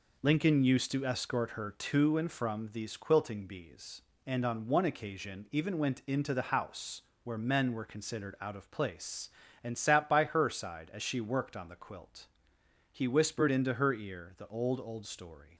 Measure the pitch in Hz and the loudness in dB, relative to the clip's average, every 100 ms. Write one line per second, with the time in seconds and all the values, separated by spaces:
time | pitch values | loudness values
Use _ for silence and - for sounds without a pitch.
0 | _ _ 135 156 160 147 127 127 - 135 | _ _ 4 6 6 6 6 4 2 -2
1 | 131 123 - 123 117 - 104 - - 143 | -2 -4 -2 -2 -2 -4 -8 -8 0 4
2 | 147 156 165 - 113 107 110 113 110 - | 4 2 -2 -2 -2 -2 -6 -6 -8 -10
3 | - 156 156 107 95 95 82 58 - - | 4 4 4 -6 -6 -12 -14 -18 -18 -18
4 | _ _ - 127 123 113 110 151 175 - | _ _ -4 0 0 -2 0 2 2 -2
5 | 104 98 104 95 104 147 175 170 147 127 | -10 -8 -10 -10 -4 -4 -2 0 -2 -2
6 | - 139 143 127 - 131 85 - - - | -2 -2 0 -2 0 0 0 -10 -12 -12
7 | _ _ 120 110 117 135 127 113 107 - | _ _ -8 -4 2 2 2 -2 -8 -10
8 | - 113 98 - 101 101 - - 131 82 | -8 -6 -8 -8 -8 -8 -10 -4 -4 -4
9 | - - - - - - 120 117 - 151 | -12 -12 -14 -18 -20 -12 -8 -2 4 4
10 | 147 151 156 165 131 - 98 82 82 104 | 6 4 4 2 2 -2 -8 -10 -12 -8
11 | - 127 107 131 120 107 85 87 - 95 | -4 -4 -2 -2 -2 -10 -12 -16 -14 -14
12 | - - - _ _ _ _ _ _ - | -16 -20 -20 _ _ _ _ _ _ -4
13 | 127 139 160 - 151 131 131 113 139 113 | 2 4 4 4 4 4 2 2 2 2
14 | 101 92 87 101 - 113 123 131 113 113 | -6 -10 -14 -16 -10 -4 -2 -2 -6 -10
15 | 104 - 87 76 76 | -10 -12 -14 -16 -20